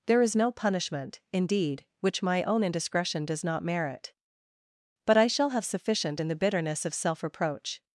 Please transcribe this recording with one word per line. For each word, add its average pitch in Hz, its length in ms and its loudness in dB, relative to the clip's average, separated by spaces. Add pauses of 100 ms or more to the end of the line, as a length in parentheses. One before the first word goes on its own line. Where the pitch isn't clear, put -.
there 240 160 4
is 233 140 2
no 226 160 4
punishment, 175 680 -4 (100)
indeed, 180 540 0 (140)
which - 240 0
my 180 200 2
own 220 200 2
indiscretion 170 640 -2
does 156 180 -4
not 165 200 -2
merit, 170 500 -4 (920)
but 220 120 6
I 220 100 6
shall 285 220 0
have 247 160 -2
sufficient 170 560 -2
in 156 80 -2
the 165 80 -2
bitterness 165 500 0
of 156 80 -2
self - 300 -2
reproach!" - 580 -6 (160)